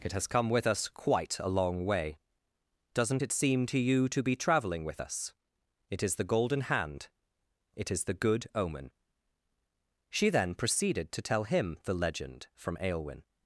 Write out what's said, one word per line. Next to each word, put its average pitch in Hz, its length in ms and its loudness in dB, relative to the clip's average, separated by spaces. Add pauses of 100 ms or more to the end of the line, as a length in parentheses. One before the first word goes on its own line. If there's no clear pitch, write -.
"It 107 120 -4
has 98 140 -2
come 120 220 2
with 117 160 2
us 107 220 2
quite - 520 0
a - 80 -2
long 90 380 2
way. 82 320 0 (760)
Doesn't 127 300 2
it 131 120 -2
seem 131 340 2
to 139 120 0
you 131 300 4
to 135 140 0
be 127 140 2
travelling 104 480 0
with 78 180 -6
us? - 320 -8 (580)
It 98 120 -4
is 98 140 0
the 92 140 -2
golden 123 320 2
hand; 80 460 -4 (640)
it - 160 -6
is 92 140 -2
the 95 160 -4
good 110 340 2
omen." 80 360 -4 (1200)
She - 180 2
then 98 260 2
proceeded 117 580 -2
to 110 100 -6
tell 110 220 0
him 107 400 -2
the 98 100 0
legend 78 600 -4
from 87 220 -4
"Aylwin". 78 460 -4 (240)